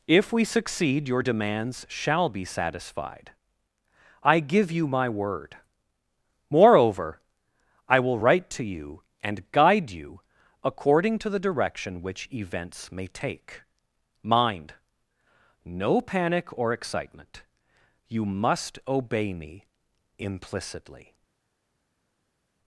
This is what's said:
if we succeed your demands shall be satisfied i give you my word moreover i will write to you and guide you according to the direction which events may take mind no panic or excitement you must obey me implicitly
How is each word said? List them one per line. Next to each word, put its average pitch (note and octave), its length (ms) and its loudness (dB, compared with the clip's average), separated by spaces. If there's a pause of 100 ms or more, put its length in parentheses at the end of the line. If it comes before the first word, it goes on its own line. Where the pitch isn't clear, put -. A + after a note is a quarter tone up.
if F#3+ 260 4
we A3+ 100 2
succeed D#3 640 -2
your B2 140 0
demands A2 680 -2
shall D#3+ 400 -2
be G2 160 -8
satisfied - 840 -8 (920)
i D#3 160 6
give E3 320 2
you E3 160 0
my C3 220 0
word G2+ 480 -6 (920)
moreover B2 720 6 (680)
i C3 100 8
will B2+ 200 0
write C#3+ 340 4
to - 120 -8
you D#2 400 -10 (200)
and G#2 280 -8
guide E3+ 400 4
you D2+ 300 -16 (420)
according E3+ 560 2
to G#3+ 100 -6
the G3 100 -4
direction G#2+ 640 -4
which F#2+ 280 -10
events F2+ 600 -10
may F#2+ 160 -10
take - 560 -12 (580)
mind A2 540 0 (920)
no G2 360 0
panic F3 560 -2
or A#2 160 -2
excitement - 680 -10 (640)
you A2+ 160 -4
must G#2+ 540 -2 (100)
obey A#2 460 -4
me E2 320 -14 (540)
implicitly F#2 1000 -10 (1500)